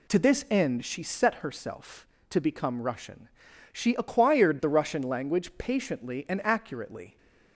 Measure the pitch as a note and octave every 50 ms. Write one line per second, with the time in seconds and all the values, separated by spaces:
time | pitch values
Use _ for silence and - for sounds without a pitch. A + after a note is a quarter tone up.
0 | _ _ - F#3 - C4+ C#4 C#4 - - A3 G3+ E3+ C3+ B2 A#2+ B2+ - - -
1 | D#3+ - - - - A#3 - - - D3 - - - - - - - - - -
2 | - _ _ _ _ _ - F3+ C#3+ D#3 - - D#3 C3+ A#2+ A#2+ A#2 B2+ A#2 -
3 | - - G2+ - A2 _ _ _ - - - - - _ _ - - A#3 B3 -
4 | - - - B3 A#3 C#4 D#4 C#4 G3+ D#3+ D3+ C3+ - D3+ D3 D#3 D3+ - - D3+
5 | C3 B2+ C3 A#2+ C3+ C#3+ E3 F3+ F3+ - _ - - - B3+ C4+ - - E3 -
6 | A2 B2+ B2 C3 - - F#3 G3 - G#3+ A3+ A3 - - C#3 A#2+ G#2 - G#2+ G#2+
7 | F2+ - _ _ _ _ _ _ _ _ _